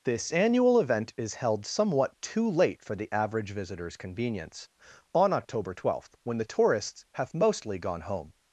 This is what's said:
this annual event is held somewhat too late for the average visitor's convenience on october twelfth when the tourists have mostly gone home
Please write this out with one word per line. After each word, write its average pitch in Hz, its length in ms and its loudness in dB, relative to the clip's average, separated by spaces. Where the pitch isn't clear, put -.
this 117 300 -2
annual 240 460 6
event 120 360 2
is 110 200 -4
held 107 280 0
somewhat 156 600 0
too 226 260 0
late 156 340 2
for 107 120 -4
the 104 180 -6
average 107 380 0
visitor's 87 460 -8
convenience 98 680 -6
on 190 180 4
october 107 440 -4
twelfth - 500 -4
when 117 140 -4
the 113 100 -2
tourists 156 560 0
have 127 180 -4
mostly 160 460 0
gone 87 280 -6
home 82 260 -8